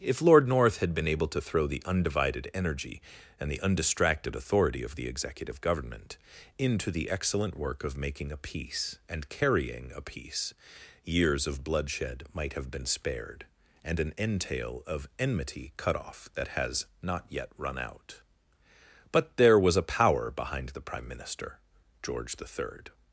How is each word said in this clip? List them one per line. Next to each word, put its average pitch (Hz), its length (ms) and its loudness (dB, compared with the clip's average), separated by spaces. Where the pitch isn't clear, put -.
If 127 180 0
Lord 156 280 10
North 123 320 6
had 87 160 0
been 78 120 0
able 78 200 2
to 78 120 -2
throw 76 280 0
the 71 180 -4
undivided 73 680 0
energy 76 480 -4
and 73 120 -4
the 67 100 -4
undistracted 80 720 2
authority 64 460 2
of 58 140 -8
the 62 120 -6
executive - 540 -8
Government 60 580 -4
into 123 320 0
the 82 220 -2
excellent 101 460 -2
work 69 260 -4
of 69 140 -4
making 71 340 -6
a 71 60 -8
peace - 600 -8
and 78 180 -6
carrying 64 680 0
a - 80 -10
peace, - 520 -10
years 82 440 2
of 67 180 -6
bloodshed 67 580 -2
might 76 200 -4
have 67 180 -6
been 64 140 -8
spared, - 600 -6
and 80 160 -2
an 78 180 -2
entail 65 720 -4
of 73 220 -6
enmity 76 560 -4
cut 80 220 0
off - 360 -12
that 69 160 -4
has 64 360 -4
not 87 240 -4
yet 65 300 -8
run 67 200 -6
out. - 440 -12
But - 240 2
there 117 240 10
was 90 160 6
a 90 80 4
power 69 480 2
behind 65 380 -6
the 65 180 -12
Prime 60 220 -8
Minister; - 500 -12
George 62 360 -6
the - 100 -10
Third. - 440 -8